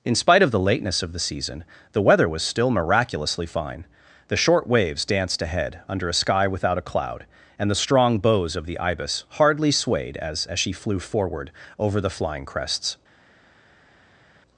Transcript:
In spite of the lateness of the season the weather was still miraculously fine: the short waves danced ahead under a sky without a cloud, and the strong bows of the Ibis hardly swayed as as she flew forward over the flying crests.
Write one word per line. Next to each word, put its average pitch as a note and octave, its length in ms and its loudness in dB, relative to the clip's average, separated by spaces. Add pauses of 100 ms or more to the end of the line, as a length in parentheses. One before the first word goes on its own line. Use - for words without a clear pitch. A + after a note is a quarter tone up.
In A#2+ 120 0
spite F3+ 260 6
of F3 80 6
the A2 100 2
lateness G2+ 440 0
of E2+ 100 -8
the F2 60 -8
season C#2+ 440 -6 (280)
the A2 100 2
weather C#3+ 260 6
was D#2+ 140 -4
still B2 300 0
miraculously F2 760 0
fine: C#2+ 400 -8 (440)
the G#2 60 0
short E3 300 4
waves F#2 400 2
danced F#2+ 380 -2
ahead D#2+ 440 -4
under F2+ 220 -4
a E2+ 100 0
sky G2 280 2
without F#2 320 0
a - 100 -10
cloud, B1+ 380 -4 (300)
and G2+ 120 0
the G2+ 120 0
strong B2 360 4
bows F#2 380 2
of D#2 100 -6
the E2+ 140 -6
Ibis D2 520 -4
hardly D3+ 400 2
swayed D2 440 -2
as D#2 300 -6
as - 160 -4
she G2+ 160 -2
flew G2 260 -4
forward E2 500 -4 (280)
over G#2 240 0
the F#2+ 100 -2
flying D2+ 320 -6
crests. - 540 -6 (1600)